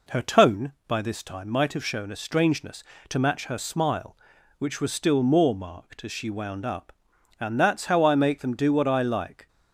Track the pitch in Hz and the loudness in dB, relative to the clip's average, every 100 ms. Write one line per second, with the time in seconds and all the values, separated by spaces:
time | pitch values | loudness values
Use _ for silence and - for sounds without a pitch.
0 | _ 127 - - 170 98 139 _ - 113 | _ -6 4 6 6 4 -6 _ -4 -4
1 | 107 107 - 95 98 123 147 151 - 117 | -2 -8 -10 -12 -4 0 0 -2 -6 -8
2 | 101 107 - 160 165 147 - - - - | -8 -12 -4 0 2 0 -6 -18 -20 -20
3 | - 139 135 - - 117 - 160 156 104 | -6 0 0 -2 -8 -8 -6 -2 -2 -2
4 | - _ _ _ _ _ 143 - 143 - | -8 _ _ _ _ _ -6 -4 -6 0
5 | 170 139 127 160 156 98 90 85 _ - | 2 4 4 4 4 0 -8 -14 _ -16
6 | 110 - 113 104 101 98 120 90 - _ | -12 -8 -8 -6 -8 -6 -6 -8 -10 _
7 | _ _ _ _ 110 113 185 - - 175 | _ _ _ _ -4 2 2 2 0 4
8 | 156 143 143 143 131 120 143 147 139 131 | 4 6 2 0 -4 0 2 2 2 0
9 | 123 110 85 - - _ _ | 0 -2 -6 -14 -20 _ _